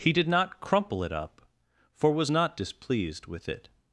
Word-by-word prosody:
He 160 - +5
did 175 0 +4
not 180 +2 +2
crumple 195 - +1
it 85 - -5
up, 80 -1 -7 0.5
for 150 - +4
was 155 -1 +1
not 165 +2 +3
displeased 100 - -4
with - - -10
it. - - -7
155 Hz, 185 wpm, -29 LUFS, -, 0.5 s, He